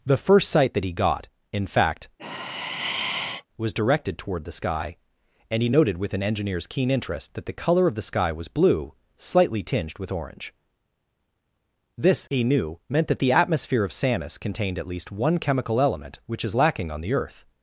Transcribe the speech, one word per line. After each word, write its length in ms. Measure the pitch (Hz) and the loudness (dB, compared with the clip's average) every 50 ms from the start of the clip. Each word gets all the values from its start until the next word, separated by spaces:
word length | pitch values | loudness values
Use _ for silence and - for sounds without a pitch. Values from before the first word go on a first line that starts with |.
| _ | _
The 140 | 131 139 | 2 2
first 320 | - - - 196 202 - - | 2 6 6 6 8 8 6
sight 240 | - 160 139 120 - | 4 4 4 2 0
that 100 | 104 90 | -2 -4
he 100 | 92 85 | -2 -2
got, 340 | 92 98 87 71 - - - _ _ _ _ | 0 0 0 0 0 -6 -18 _ _ _ _
in 160 | - 101 98 | -4 -4 -4
fact, 420 | 90 - 127 98 80 76 - - - _ _ - - - - - - - - - - - - - - - - - - - - - - - - - _ _ | 0 2 2 2 2 0 -4 -12 -20 _ _ -14 -12 -10 -10 -10 -10 -10 -8 -8 -8 -8 -6 -6 -6 -4 -4 -4 -4 -4 -4 -4 -6 -8 -10 -12 _ _
was 160 | - 110 110 - | -4 -4 -2 0
directed 440 | - 107 113 139 156 _ - 85 | 2 2 2 2 2 _ -6 -6
toward 280 | - - 101 92 85 76 | -6 -6 -6 -6 -6 -6
the 100 | 87 - | -6 -6
sky; 400 | - - 92 82 78 78 80 85 _ _ _ _ _ _ _ _ _ _ _ | -4 -2 -2 -2 -2 -4 -6 -10 _ _ _ _ _ _ _ _ _ _ _
and 120 | 113 113 | -2 0
he 60 | 120 | 2
noted 300 | 117 120 156 156 110 87 | 4 4 4 4 4 0
with 160 | 85 101 98 - | -2 -4 -4 -2
an 80 | 95 | -2
engineer's 440 | 98 104 113 104 104 101 92 85 - | -2 -2 -2 -2 -2 -2 -2 -4 -4
keen 240 | - - 139 131 123 | -4 -4 -2 0 0
interest 440 | 135 127 - - 87 73 - - _ | 0 -2 -2 -4 -6 -8 -8 -10 _
that 100 | - - | -10 -8
the 80 | - | -8
color 360 | 90 - - - 175 180 185 | -10 -4 0 2 2 4 4
of 80 | 165 107 | 2 0
the 60 | 107 | 0
sky 300 | - - - 110 92 82 | -4 -2 0 0 0 0
was 160 | 80 80 82 | -2 -4 -8
blue, 460 | - _ 143 175 185 117 80 71 71 _ _ _ _ _ | -6 _ 4 4 4 4 2 -2 -8 _ _ _ _ _
slightly 440 | _ - - - 180 180 - 110 104 | _ -4 2 4 4 4 4 0 -6
tinged 360 | 92 - 147 113 80 78 - | -4 -2 -2 -2 -2 -4 -6
with 160 | - 95 - 95 | -8 -6 -4 -4
orange. 400 | 85 76 - - - - - _ _ _ _ _ _ _ _ _ _ _ _ _ _ _ _ _ _ _ _ _ _ _ _ _ _ _ _ _ | -4 -4 -8 -10 -14 -14 -14 _ _ _ _ _ _ _ _ _ _ _ _ _ _ _ _ _ _ _ _ _ _ _ _ _ _ _ _ _
This, 280 | - 117 175 139 - - - | 2 4 4 4 4 0 -2
he 160 | 147 127 117 | 0 0 2
knew, 340 | 120 143 131 85 78 85 - _ | 4 2 2 2 -2 -6 -10 _
meant 200 | _ 151 151 156 | _ 0 0 2
that 120 | - 143 - | 0 0 2
the 140 | 143 127 123 | 2 4 4
atmosphere 500 | 160 175 170 170 - - - 139 117 101 | 4 4 4 2 0 0 0 0 0 2
of 80 | 92 | 0
Sanus 460 | - - - 131 120 92 73 71 - | 0 0 2 2 0 0 -2 -4 -6
contained 400 | - - 113 92 - 107 95 90 | -6 -6 -6 -4 -2 -2 -2 -2
at 100 | 85 73 | -4 -4
least 240 | 85 90 87 - - | -4 -6 -6 -6 -6
one 260 | 101 98 113 151 175 | -4 -2 0 2 2
chemical 440 | 165 - 147 135 135 - 123 110 120 | 0 0 0 -2 -2 0 0 0 2
element 380 | 139 135 92 78 71 71 - - _ | 2 2 0 -2 -8 -14 -16 -16 _
which 200 | - 113 - - | -8 -6 -4 -4
is 100 | 107 92 | -2 2
lacking 380 | 120 147 160 - - 92 78 | 2 2 2 2 -2 -6 -4
on 100 | 76 76 | -4 -6
the 120 | 80 95 131 | -4 -2 -2
earth. 320 | 131 80 - - - - _ _ _ | -2 -2 -4 -10 -20 -20 _ _ _